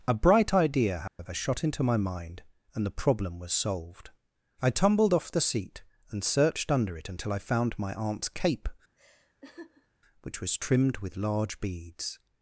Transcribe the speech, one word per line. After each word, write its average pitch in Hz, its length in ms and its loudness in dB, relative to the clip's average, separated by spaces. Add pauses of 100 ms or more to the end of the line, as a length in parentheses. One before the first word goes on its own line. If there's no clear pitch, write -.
A 127 80 2
bright 202 360 6
idea, 139 480 4
however, 87 340 -10
shot - 300 -2
into 151 200 0
my 123 120 4
mind, 90 460 -2 (320)
and 110 120 -2
the 98 60 -2
problem 101 460 0
was 87 160 -6
solved. 87 560 -4 (500)
I 127 120 2
tumbled 208 420 4
off - 180 0
the 165 100 0
seat - 420 -4 (260)
and 104 140 -6
searched - 480 0
under 104 260 0
it 78 100 -12
until 92 240 -6
I 101 80 -2
found 120 380 -2
my 98 160 -6
aunt's 107 340 -6
cape, - 400 -2 (1500)
which - 180 -12
was - 180 -6
trimmed 131 400 2
with 95 180 -8
large 107 440 -2
beads. 85 600 -8 (220)